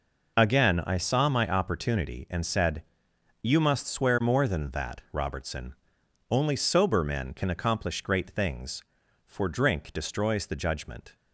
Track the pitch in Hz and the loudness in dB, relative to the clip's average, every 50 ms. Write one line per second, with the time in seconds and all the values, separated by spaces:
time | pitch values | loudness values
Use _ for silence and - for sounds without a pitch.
0 | _ _ _ _ _ _ _ 117 113 104 131 139 131 104 87 87 - - 95 90 | _ _ _ _ _ _ _ 4 4 4 4 4 4 4 4 2 0 0 -2 -2
1 | - - - 127 139 151 135 120 113 - 92 95 90 - 87 - - - 117 104 | 0 0 2 2 2 2 2 2 0 2 0 0 0 -2 -4 -4 -2 -2 0 0
2 | 76 64 62 62 - _ - 85 82 - - 98 87 82 78 78 - _ _ _ | -2 -4 -6 -10 -10 _ -4 -4 -4 -2 2 2 2 2 2 -2 -10 _ _ _
3 | _ _ _ _ _ _ _ _ - 113 139 165 156 147 143 131 - - - - | _ _ _ _ _ _ _ _ 0 2 2 4 4 4 2 0 -2 -8 -4 0
4 | 131 127 123 120 120 120 123 135 143 113 95 80 73 69 64 71 65 60 - - | 2 2 4 4 2 2 2 2 2 2 0 -2 -2 -4 -4 -4 -6 -6 -8 -14
5 | _ _ - 73 69 69 67 67 - - - 65 62 62 - _ _ _ _ _ | _ _ -6 -4 -4 -4 -6 -8 -10 -10 -10 -8 -10 -10 -14 _ _ _ _ _
6 | _ _ _ _ _ _ 110 127 151 147 139 - - - - 175 202 190 110 92 | _ _ _ _ _ _ 2 2 2 2 0 -2 -2 2 4 4 4 4 4 2
7 | 78 73 71 69 65 65 - - - 92 85 - - 117 113 107 - 90 - - | 2 2 -2 -4 -4 -6 -6 -4 -2 -2 -2 0 0 -2 -2 0 -2 -6 -6 -6
8 | - - 98 92 87 - - - 101 85 65 60 64 - - - _ _ _ _ | -2 -2 -2 -2 -2 -4 -4 -2 -2 -2 -2 -6 -10 -10 -12 -12 _ _ _ _
9 | _ _ _ _ _ _ - - 101 90 80 117 131 139 92 76 - - _ - | _ _ _ _ _ _ -4 -2 -2 -2 0 0 0 0 0 -2 -6 -8 _ -8
10 | - - - - 104 110 110 101 - - 82 73 - 85 80 71 - - - 113 | -8 -6 -4 -2 0 0 0 -2 -4 -6 -6 -4 -2 -2 -2 -2 -6 -12 -14 -16
11 | - - _ _ _ _ | -16 -20 _ _ _ _